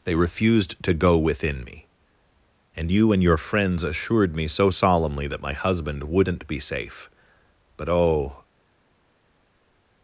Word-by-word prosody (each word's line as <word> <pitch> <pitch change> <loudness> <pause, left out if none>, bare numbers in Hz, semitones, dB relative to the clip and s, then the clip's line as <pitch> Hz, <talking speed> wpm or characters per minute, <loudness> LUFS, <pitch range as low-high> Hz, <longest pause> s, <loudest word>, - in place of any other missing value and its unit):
They 90 - -2
refused 100 +5 +1
to 95 - +1
go 85 +1 +3
within 80 -4 -2
me... - - -19 0.9
and 80 +1 -6
you 110 +4 +4
and 95 -2 +3
your 85 -2 +4
friends 90 -1 -1
assured 100 -2 0
me 80 -1 -3
so 100 +5 +4
solemnly 80 -7 +1
that - - -8
my - - -6
husband 75 -6 -4
wouldn't 90 +2 -1
be - - -6
safe. - - -4 0.7
But, 75 - -8
oh! 80 -5 0
85 Hz, 135 wpm, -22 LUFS, 80-95 Hz, 0.9 s, you